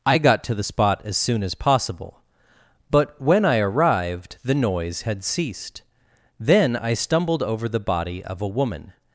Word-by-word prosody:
I - - +6
got 145 -7 +4
to 115 - -3
the 105 - -4
spot 100 -1 +1
as 105 -3 -2
soon 115 -5 0
as 90 -2 -3
possible, 130 -5 -1 0.7
but 145 0 +3
when 170 +10 +4
I 165 -11 +4
arrived 95 - 0
the 135 +2 +1
noise 90 - -2
had 105 -4 -5
ceased. 135 - -4 0.6
Then 120 - +4
I 115 0 -2
stumbled 165 +7 0
over 110 +1 -3
the 115 0 -2
body 90 -2 -4
of 95 +1 -10
a 105 - -2
woman." 110 -3 -4
110 Hz, 170 wpm, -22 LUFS, 95-140 Hz, 0.7 s, I